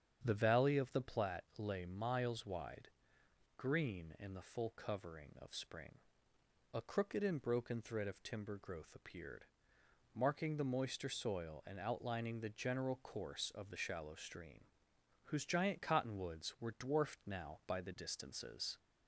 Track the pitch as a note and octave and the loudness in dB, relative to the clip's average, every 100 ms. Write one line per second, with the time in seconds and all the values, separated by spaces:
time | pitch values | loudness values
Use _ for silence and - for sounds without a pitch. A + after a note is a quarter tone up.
0 | _ _ B2 G#2 A2+ A#2+ C#3 C#3+ B2+ C3+ | _ _ 0 6 8 8 8 4 4 0
1 | C3 - G2 F2 - - G#2 F#2+ F2+ F#2+ | 0 2 2 0 -8 -4 -2 0 -2 -2
2 | A2+ B2+ B2 A2+ G#2+ F2 B1+ - - _ | 0 2 2 -2 -2 -4 -4 -8 -16 _
3 | _ - _ _ _ - B2+ D#3+ C#3 F#2 | _ -20 _ _ _ -4 2 2 2 -2
4 | D#2+ D2+ G2+ F#2+ - - A2+ - - G2+ | -8 -8 -6 -6 -6 -4 -4 -2 -2 -2
5 | F2+ D#2+ D2 - - - - E2+ C#2+ - | -4 -10 -12 -14 -10 -10 -8 -10 -12 -16
6 | - _ _ _ _ _ _ A#2 - - | -20 _ _ _ _ _ _ -6 0 0
7 | G3+ G#3 G3 D3+ A#2+ A#2+ - A#2 - A2 | 2 2 2 2 4 2 2 -4 0 0
8 | G2+ - - A2 G#2 G2+ - E2+ - - | 0 -2 -4 -4 -4 -6 -6 -8 -8 -16
9 | - F2+ D#2 A#1 - _ _ - - _ | -12 -8 -8 -10 -14 _ _ -20 -20 _
10 | _ A2 C3 D3+ D#3+ D3 C#3 B2+ C3 - | _ 2 2 4 0 2 2 2 2 0
11 | C3+ - A#2+ F#2+ E2 D2 - F#2+ G2+ B2 | -4 0 0 0 -2 -6 -8 -4 -2 0
12 | A#2+ A#2 A#2 A#2 A2 G#2+ B2+ B2+ C3 B2+ | 0 0 0 -2 -4 -2 0 2 0 -2
13 | - G#2+ D#2+ C#2+ - - G2+ - - E2+ | -4 -4 -4 -4 -4 -4 -8 -4 -2 -2
14 | D2+ D#2 - F#2 D#2+ A1 - _ _ _ | -4 -8 -8 -8 -10 -14 -20 _ _ _
15 | _ _ - D3 - F3 G3 F3+ - D#3 | _ _ -2 -2 4 4 4 2 4 4
16 | A#2 G2+ F2+ D#2+ - - A#2 - B2+ D3+ | 4 0 -2 -2 -6 -4 -6 -4 2 4
17 | C#3+ - - F#2+ D#2+ - - F#2 F#2 F#2 | 4 0 -6 -4 -4 -10 -2 -2 -2 -6
18 | E2+ - D2 - A#1+ - - - _ _ | -6 -6 -6 -8 -8 -4 -4 -4 _ _